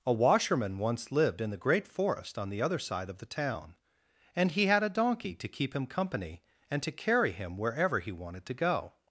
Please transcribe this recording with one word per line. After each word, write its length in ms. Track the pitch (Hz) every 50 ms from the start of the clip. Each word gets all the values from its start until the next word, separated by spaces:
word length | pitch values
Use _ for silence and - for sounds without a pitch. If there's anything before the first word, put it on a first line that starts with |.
| _
'A 80 | 127 120
washerman 640 | 110 117 135 190 220 - - 185 135 110 98 95 98
once 320 | 104 113 117 117 - -
lived 300 | 135 147 160 123 85 90
in 100 | 113 107
the 60 | 104
great 280 | 90 - 127 156 208 202
forest 520 | - - - 190 202 - - - - -
on 120 | 113 101 98
the 120 | 101 101
other 180 | 120 165 185 151
side 300 | - - - 90 95 92
of 100 | 90 90
the 60 | 117
town, 500 | - - - 147 135 113 76 73 78 87 _ _ _ _ _ _ _ _ _ _ _ _
and 160 | 170 180 185
he 140 | 147 190 208
had 160 | 190 202 208
a 80 | 214 208
donkey 460 | 185 220 226 247 240 233 - 95 180
to 120 | - -
keep 280 | - - - 139 131 -
him 100 | 143 131
company 560 | 127 - 185 190 185 - 107 92 80 80 - _ _ _ _ _ _
and 120 | 143 147
to 100 | - 160
carry 400 | - - - 214 226 247 214 120
him 260 | 85 90 98 87 90
wherever 420 | 98 107 117 117 143 175 185 139 98
he 120 | 85 110
wanted 340 | 92 82 87 87 87 92 -
to 80 | - 127
go. 400 | - 165 175 170 101 80 87 _ _ _ _